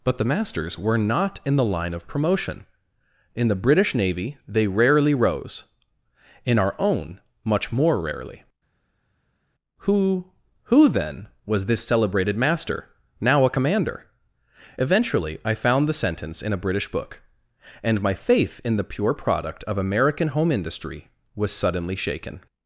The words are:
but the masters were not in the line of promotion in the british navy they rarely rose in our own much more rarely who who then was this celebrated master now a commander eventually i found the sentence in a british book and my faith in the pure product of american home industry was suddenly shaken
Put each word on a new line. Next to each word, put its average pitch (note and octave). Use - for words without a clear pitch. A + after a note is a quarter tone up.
but B2+
the G#2+
masters A#2+
were A2
not A#2+
in C#3+
the B2
line E2+
of E2+
promotion D#3
in A#2+
the F#2+
british D#3+
navy G2
they G#2+
rarely C3+
rose G2
in A#2+
our G2
own F#2+
much G#2+
more C3
rarely C#2+
who F#3+
who C#4
then D#2+
was G2+
this A2+
celebrated G2+
master C#3
now C3
a B2+
commander F3
eventually B2+
i A2+
found C3+
the -
sentence E2
in G#2+
a F#2+
british G2
book -
and A2
my G2
faith G#3
in A2+
the -
pure G#2+
product E2
of G2+
american B2+
home D3+
industry D#2+
was G2+
suddenly F2+
shaken -